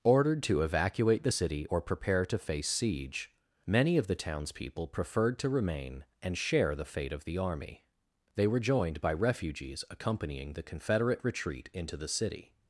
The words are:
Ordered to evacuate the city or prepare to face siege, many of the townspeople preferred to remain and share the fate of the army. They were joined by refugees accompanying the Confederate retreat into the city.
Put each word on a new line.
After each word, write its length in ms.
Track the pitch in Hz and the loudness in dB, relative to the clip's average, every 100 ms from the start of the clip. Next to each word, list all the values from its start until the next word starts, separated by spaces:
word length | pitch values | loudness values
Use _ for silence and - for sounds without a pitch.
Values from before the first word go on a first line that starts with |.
Ordered 380 | 117 135 147 156 | 8 6 6 2
to 180 | - 78 | 2 2
evacuate 600 | 80 85 90 - 113 113 | 4 2 2 2 4 4
the 100 | 127 | 2
city 380 | - 85 73 73 | 0 0 -2 -2
or 120 | 87 | -2
prepare 460 | - 92 - 92 92 | 0 -4 2 2 2
to 120 | - | -2
face 300 | - 76 - | -2 -4 -2
siege, 680 | - 117 71 67 - - _ _ _ - | 0 0 -2 -4 -8 -12 _ _ _ 0
many 300 | 107 151 175 | 2 4 2
of 120 | 98 | 2
the 60 | |
townspeople 720 | 90 - 76 76 - 62 - 82 | -2 -2 -4 -6 -8 -8 -6 -6
preferred 500 | - 90 113 113 123 | -4 -2 2 0 0
to 100 | 135 | -2
remain 560 | 135 95 76 67 65 - _ | 0 0 -2 -6 -10 -16 _
and 160 | 92 87 | -6 -4
share 400 | - 160 85 73 | 0 2 2 0
the 80 | |
fate 300 | 73 - 69 | -4 -4 -4
of 100 | 73 | -6
the 140 | - 85 | -4 -2
army. 480 | 92 78 - - _ _ _ _ _ | -2 -4 -8 -16 _ _ _ _ _
They 120 | - 104 | 2 2
were 140 | 120 | 4
joined 400 | 113 135 85 78 | 2 2 2 0
by 140 | 82 | 0
refugees 720 | 78 117 127 82 73 67 67 - | 2 2 0 -4 -6 -10 -10 -12
accompanying 640 | - 117 110 76 67 71 | -4 -2 -2 -4 -6 -6
the 100 | 80 | -8
Confederate 580 | - 80 - 110 120 - | -8 -8 0 2 2 0
retreat 480 | 123 - - 65 - | -2 -2 -4 -6 -8
into 240 | 92 87 71 | -8 -6 -6
the 120 | 78 | -6
city. 480 | - 107 85 - _ | -2 -2 -4 -16 _